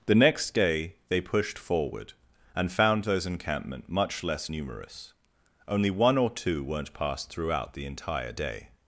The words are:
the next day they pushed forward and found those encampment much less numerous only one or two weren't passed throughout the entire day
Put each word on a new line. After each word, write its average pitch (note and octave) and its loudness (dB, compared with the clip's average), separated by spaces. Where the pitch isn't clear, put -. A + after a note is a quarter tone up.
the G#2 6
next C#3 6
day E2+ 2
they F#2 2
pushed - -2
forward D2 -4
and F2+ 0
found A2 4
those F#2+ 0
encampment D#2+ -6
much F#2+ 0
less D#2 -4
numerous C#2 -10
only G2+ 2
one A#2+ 4
or A#2+ 4
two D#2+ -2
weren't D2 -6
passed C#2+ -4
throughout D#2+ -4
the C#2 -8
entire C2+ -6
day A#1 -6